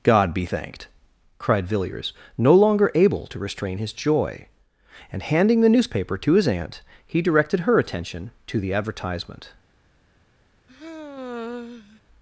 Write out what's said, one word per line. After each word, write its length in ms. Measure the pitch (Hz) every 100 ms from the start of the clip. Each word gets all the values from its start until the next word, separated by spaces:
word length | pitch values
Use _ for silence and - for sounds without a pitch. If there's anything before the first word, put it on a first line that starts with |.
"God 300 | - 110 92
be 140 | 90
thanked!" 460 | 90 85 - - - _ _ _ _ _
cried 260 | - 104
Villiers, 480 | 90 104 90 55 - - - -
no 160 | 120
longer 380 | 180 214 208 208
able 320 | 156 190 92
to 140 | - -
restrain 400 | 101 - 98 92
his 140 | 110
joy; 540 | - 147 151 80 50 - _ _ _ _ - -
and 120 | 95
handing 380 | - 156 208 233
the 120 | 226
newspaper 480 | 240 226 104 90 98
to 140 | -
his 160 | 185 165
aunt, 340 | 90 80 - - - _
he 160 | 165
directed 380 | 170 151 151 185
her 180 | 175 220
attention 540 | - 90 85 - 107 _ -
to 100 | 113
the 140 | 95
advertisement. 800 | 98 107 - 92 87 - - - _ _ _ _ _ _ _ _ _ _ _ _ 262 311 320 294 277 254 240 226 240 233 240 208 220 _ _